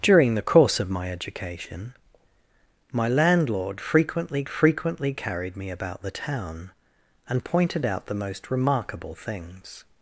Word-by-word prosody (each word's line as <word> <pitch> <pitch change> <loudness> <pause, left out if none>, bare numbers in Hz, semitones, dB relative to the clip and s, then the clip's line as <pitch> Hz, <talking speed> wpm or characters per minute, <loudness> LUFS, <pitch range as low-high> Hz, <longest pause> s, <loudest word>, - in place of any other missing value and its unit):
During 165 - +7
the 105 - 0
course 155 -3 +6
of 95 - -3
my 90 -1 -4
education, 90 +4 -9 1.0
my 115 -1 0
landlord 125 - +3
frequently 160 -2 +1
frequently 155 -3 +1
carried 90 -8 -6
me 95 0 -8
about 90 +1 -8
the 95 - -6
town, 95 - -7 0.6
and 125 0 0
pointed 175 -1 0
out - - -3
the - - -4
most 100 +1 -7
remarkable 130 -1 -1
things. 95 -3 -11
110 Hz, 130 wpm, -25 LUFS, 95-145 Hz, 1.0 s, During